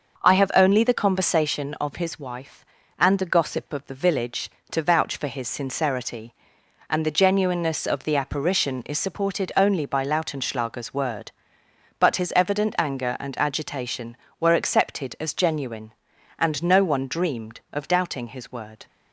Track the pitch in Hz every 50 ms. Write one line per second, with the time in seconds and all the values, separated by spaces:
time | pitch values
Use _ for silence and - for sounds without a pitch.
0 | _ _ _ _ - 180 190 185 196 185 - 180 190 190 202 214 226 240 240 -
1 | - 196 190 185 185 - - 160 156 147 - - 143 143 151 - 147 143 - -
2 | 170 165 - - 143 127 123 127 135 - - - _ _ _ _ _ _ _ _
3 | 160 185 196 190 190 165 - 170 156 - - 156 - _ 165 139 _ - 139 131
4 | 156 180 160 127 120 120 - - - - _ _ _ _ - 160 147 165 175 156
5 | - - - - - 139 - 139 123 - - - 139 131 - - 160 147 135 127
6 | 123 - - 113 110 120 _ _ _ _ _ _ _ _ _ _ - _ - 160
7 | 156 156 151 - 190 190 196 196 185 185 180 175 170 165 160 - - - 143 139
8 | - 156 151 143 135 _ - 147 139 170 196 - - 143 131 127 - - 147 -
9 | - 190 - - 202 196 - - 190 180 - - 196 208 202 175 147 135 - 135
10 | 135 139 151 156 165 - - 139 123 - - 131 117 117 - 123 117 - - 139
11 | 139 127 113 104 110 - _ _ _ _ _ _ _ _ _ _ _ _ _ _
12 | 185 170 - - 180 170 - 175 185 165 202 208 214 214 - - 165 143 139 127
13 | 131 123 123 - - 139 131 - 143 147 139 - 151 - - 139 123 120 - -
14 | 117 117 117 _ _ _ _ _ 165 165 170 151 - - - 175 - - _ -
15 | 143 123 - _ 147 120 - - 185 165 160 151 139 120 113 110 110 110 _ _
16 | _ _ _ _ _ _ - - 165 160 147 139 165 175 185 196 196 175 147 131
17 | 135 131 - 165 180 170 131 117 110 110 120 - _ _ - 147 147 - 175 180
18 | 185 - - 143 120 113 - 131 113 - - 120 107 107 110 _ - _ _ _
19 | _ _